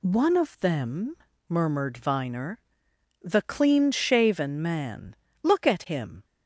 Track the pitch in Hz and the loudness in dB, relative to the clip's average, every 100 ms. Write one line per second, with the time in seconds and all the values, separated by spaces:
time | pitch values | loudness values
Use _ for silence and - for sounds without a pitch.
0 | 185 214 302 359 320 - 180 156 120 143 | 2 2 4 2 0 -2 -2 0 -2 -4
1 | 233 330 _ _ _ 170 160 143 139 120 | -8 -10 _ _ _ 0 0 0 -4 -4
2 | 143 135 127 120 139 226 _ _ _ _ | -2 -2 -2 -6 -8 -10 _ _ _ _
3 | _ _ 180 208 - - 285 285 285 262 | _ _ 0 0 0 0 4 6 4 0
4 | - 247 226 180 139 147 165 165 135 - | 2 4 4 2 -4 -2 -2 -2 -6 -8
5 | 95 - _ _ 311 403 302 185 - 147 | -14 -20 _ _ 0 2 2 0 -4 -6
6 | 110 92 _ _ | -6 -14 _ _